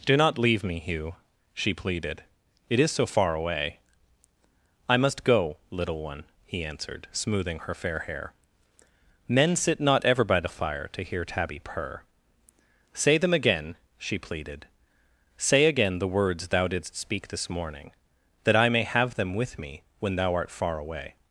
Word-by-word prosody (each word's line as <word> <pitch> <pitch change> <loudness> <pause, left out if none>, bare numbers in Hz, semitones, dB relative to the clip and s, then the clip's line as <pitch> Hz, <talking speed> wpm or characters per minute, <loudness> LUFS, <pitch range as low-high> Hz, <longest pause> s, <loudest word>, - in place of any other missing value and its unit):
"Do 135 0 +6
not 155 -1 +5
leave 115 -3 +4
me, 85 -4 -4
Hugh," 80 -1 -6 0.4
she - - 0
pleaded. 90 -3 -5 0.5
"It 115 - +2
is 155 +2 +5
so - - +1
far 85 -5 +2
away." 80 -2 -3 1.1
"I 125 - +7
must 135 +2 +1
go, 75 - +3
little 85 -3 -5
one," 75 0 -10 0.2
he 85 - -5
answered, 75 -2 -9
smoothing 90 -6 -2
her - - -7
fair - - -4
hair. - - -8 0.9
"Men 145 +8 +5
sit 165 -1 +2
not 140 -2 +4
ever 125 0 +5
by 110 - +3
the - - -7
fire - - -4
to - - -7
hear - - -5
tabby - - -5
purr." - - -9 0.9
"Say 145 +2 +5
them 180 +1 +2
again," 85 - +2 0.2
she - - -4
pleaded, 75 -3 -10 0.7
"say 140 +2 +6
again 120 - +3
the 95 - -1
words 95 -2 0
thou 90 0 +2
didst 90 -3 -6
speak - - -5
this - - -5
morning, 80 -5 -8 0.5
that 110 - +5
I 115 +2 +7
may 115 -1 +4
have 120 +1 +1
them 95 -4 -3
with 125 +3 -4
me 75 0 -12 0.2
when 100 -3 -2
thou 95 -1 0
art 85 -1 -2
far 80 -2 -3
away." 80 +2 -10
95 Hz, 170 wpm, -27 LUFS, 80-125 Hz, 1.1 s, I